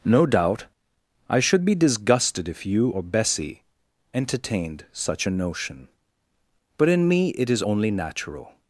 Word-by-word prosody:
'No - - +6
doubt. - - +1 0.6
I 120 - +3
should 175 +8 +4
be 210 +2 +3
disgusted 125 - +2
if 85 +5 -11
you 110 +6 +1
or 95 -7 -3
Bessie 90 -5 -1 0.5
entertained 115 - -4
such - - -3
a - - 0
notion. 85 -8 -5 0.9
But 150 - +4
in 175 0 +4
me 180 0 +3
it 125 -3 -3
is 120 -4 +2
only 105 +2 0
natural. 95 -6 -7
110 Hz, 145 wpm, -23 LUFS, 95-130 Hz, 0.9 s, No